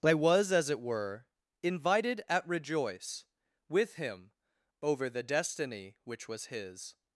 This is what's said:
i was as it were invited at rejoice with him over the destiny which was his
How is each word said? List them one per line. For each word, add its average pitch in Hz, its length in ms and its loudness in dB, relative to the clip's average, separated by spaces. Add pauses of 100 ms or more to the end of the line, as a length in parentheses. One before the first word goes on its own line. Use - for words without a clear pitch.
i 160 120 8
was 175 360 6
as 170 180 4
it 147 100 0
were 113 480 -4 (340)
invited 190 640 2
at 180 200 0
rejoice 147 800 -4 (420)
with 202 260 2
him 104 360 -8 (500)
over 135 280 0
the 120 140 -4
destiny 123 800 -4
which 117 240 -10
was 110 180 -8
his 95 500 -10 (200)